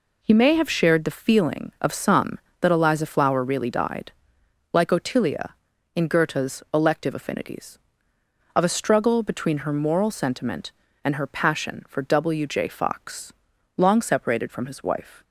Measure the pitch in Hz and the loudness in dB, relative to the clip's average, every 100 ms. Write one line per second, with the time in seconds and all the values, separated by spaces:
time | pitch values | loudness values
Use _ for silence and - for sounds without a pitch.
0 | _ _ - 220 262 320 311 - 170 160 | _ _ 4 6 6 4 0 2 4 4
1 | 156 - - 220 156 - - _ 151 - | 0 -4 2 2 2 -4 -12 _ -4 -2
2 | - 165 - - _ _ 180 165 160 156 | 2 2 2 -8 _ _ 2 4 2 0
3 | 156 - 139 135 127 135 120 - - - | -2 0 2 0 -2 -2 -2 -4 -4 -6
4 | - _ _ _ _ _ _ 170 175 175 | -14 _ _ _ _ _ _ 0 2 0
5 | - 254 170 - - _ _ _ _ 175 | 0 0 0 -4 -10 _ _ _ _ -4
6 | 160 170 160 143 131 - - 156 160 160 | 0 2 2 0 -4 -6 -4 2 2 0
7 | 139 - - - - - - - _ _ | -6 -6 -8 -8 -10 -14 -16 -20 _ _
8 | _ _ _ _ _ - 175 - - 214 | _ _ _ _ _ -2 0 -2 2 2
9 | 226 233 214 - 170 147 147 147 151 170 | 4 0 -2 -4 -2 -2 -2 -2 0 0
10 | 214 - 139 127 120 80 - _ _ _ | -2 -2 -4 -4 -6 -8 -12 _ _ _
11 | 139 147 139 - 160 156 - - - - | -6 -4 -8 -2 -2 -2 -8 -12 -10 -8
12 | 139 151 165 156 147 - 80 - - - | 0 0 0 -4 -4 -4 -4 -4 -4 -4
13 | - - - _ _ _ _ - 185 220 | -12 -16 -16 _ _ _ _ 2 4 4
14 | - 135 - 113 117 - 131 135 90 - | 0 -2 0 -4 -4 -8 -10 -8 -6 -6
15 | - - _ | -8 -20 _